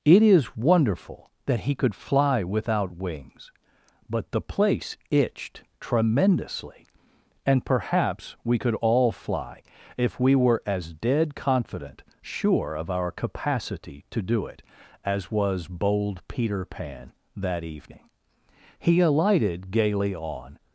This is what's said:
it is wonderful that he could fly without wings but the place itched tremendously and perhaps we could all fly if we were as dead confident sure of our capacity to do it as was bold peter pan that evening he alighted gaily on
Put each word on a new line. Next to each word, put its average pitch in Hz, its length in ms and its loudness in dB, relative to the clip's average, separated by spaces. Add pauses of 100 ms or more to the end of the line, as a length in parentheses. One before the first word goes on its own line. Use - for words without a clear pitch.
it 196 180 8
is 185 340 4
wonderful 120 720 0 (160)
that 117 160 0
he 123 120 -2
could 123 200 0
fly 135 500 0
without 101 540 -2
wings 80 520 -8 (580)
but 113 220 -4
the 110 100 -2
place - 560 -2 (140)
itched - 520 -2 (180)
tremendously 120 1040 0 (580)
and 135 220 2
perhaps 127 800 -2
we 117 160 2
could 113 220 0
all 117 320 2
fly 71 480 -6 (340)
if 123 240 -2
we 131 160 4
were 123 300 4
as 90 260 -2
dead 143 420 0
confident 101 720 -4 (180)
sure 92 540 -2
of 82 140 -6
our 90 200 -2
capacity 101 1000 -6
to 110 120 -4
do 98 260 -2
it - 140 -16 (440)
as 98 260 -4
was 95 380 -2
bold 104 580 -2
peter 101 380 -4
pan 65 480 -12 (200)
that 90 300 -4
evening - 460 -14 (680)
he 175 200 2
alighted 143 720 2
gaily 101 420 0
on 71 460 -10 (140)